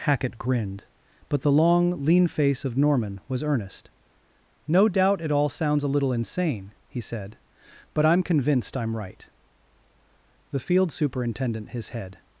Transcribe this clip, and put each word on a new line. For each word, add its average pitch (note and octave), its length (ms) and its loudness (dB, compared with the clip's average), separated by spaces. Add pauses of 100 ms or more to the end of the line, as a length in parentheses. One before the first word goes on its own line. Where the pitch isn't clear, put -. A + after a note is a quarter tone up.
Hackett C3+ 340 -2
grinned, A2 420 -2 (480)
but C#3+ 140 -2
the D3 80 4
long, E3+ 520 4
lean F3 240 4
face C#3+ 380 0
of A#2+ 100 -4
Norman B2 520 2
was C3 160 -4
earnest. C3 480 -4 (760)
"No F#3+ 220 4
doubt F#3+ 320 2
it D#3 100 -4
all D3 160 2
sounds D3 360 0
a C#3 100 -2
little C#3 180 0
insane," A#2 640 -2 (140)
he - 120 -6
said, G#2 380 -8 (560)
"but D3+ 100 2
I'm E3+ 200 4
convinced C#3 520 0
I'm A2+ 220 -2
right." G2+ 260 -10 (1300)
The C#3 100 -4
field F3+ 320 2
superintendent A#2+ 760 -2
his A#2+ 200 -6
head. F#2+ 280 -8 (240)